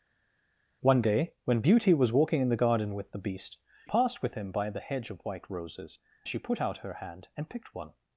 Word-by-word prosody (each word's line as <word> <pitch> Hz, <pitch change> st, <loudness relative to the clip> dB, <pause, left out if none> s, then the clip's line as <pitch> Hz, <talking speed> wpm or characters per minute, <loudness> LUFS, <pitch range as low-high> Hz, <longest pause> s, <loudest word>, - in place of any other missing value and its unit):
One 130 Hz, -2 st, +6 dB
day, 115 Hz, +10 st, +2 dB
when 120 Hz, -2 st, +2 dB
Beauty 195 Hz, -, +6 dB
was 130 Hz, -8 st, +4 dB
walking 150 Hz, +3 st, +4 dB
in 130 Hz, -, +2 dB
the 120 Hz, -, +2 dB
garden 110 Hz, -4 st, +2 dB
with 100 Hz, -1 st, -8 dB
the 100 Hz, -, -8 dB
Beast, 95 Hz, -2 st, -6 dB, 0.2 s
passed 240 Hz, +2 st, +1 dB
with -, -, -3 dB
him 100 Hz, -3 st, -6 dB
by 105 Hz, +2 st, -1 dB
the 100 Hz, -, -7 dB
hedge 135 Hz, -4 st, -5 dB
of 95 Hz, -6 st, -11 dB
white -, -, -8 dB
roses, 85 Hz, -4 st, -8 dB, 0.3 s
she -, -, -1 dB
put -, -, -3 dB
out -, -, -2 dB
her -, -, -9 dB
hand 85 Hz, +2 st, -12 dB
and 150 Hz, +2 st, -7 dB
picked 240 Hz, -2 st, -11 dB
one. -, -, -10 dB
120 Hz, 215 wpm, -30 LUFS, 100-155 Hz, 0.3 s, One